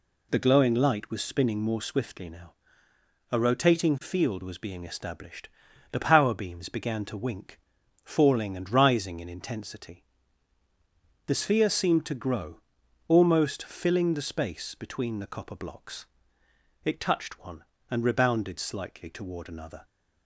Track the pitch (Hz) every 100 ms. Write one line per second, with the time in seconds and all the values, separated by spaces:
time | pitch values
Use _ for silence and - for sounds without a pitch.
0 | _ _ _ 117 127 139 127 117 139 104
1 | - 110 - - 127 107 110 113 - 139
2 | 117 - 87 85 85 _ _ _ _ _
3 | _ _ _ 117 120 123 175 170 165 143
4 | - 185 143 95 92 90 104 90 87 -
5 | 87 85 82 - - _ _ - _ 131
6 | - 156 135 104 92 87 90 110 120 110
7 | 101 104 123 98 - - _ _ _ _
8 | - - 147 123 107 92 92 123 139 120
9 | 92 85 85 87 - 110 - - - 85
10 | _ _ _ _ _ _ _ _ _ _
11 | _ _ - 139 - 220 214 - 185 165
12 | - 131 127 120 78 - _ _ _ _
13 | - 170 175 160 147 - - - 180 180
14 | 175 147 - - 113 78 - - - -
15 | 120 107 98 - - 92 87 - - -
16 | - _ _ _ _ _ _ _ 156 156
17 | - - - - 95 82 _ _ _ 123
18 | 120 117 127 113 101 87 - 101 90 -
19 | 85 - 98 87 85 82 78 78 - _
20 | _ _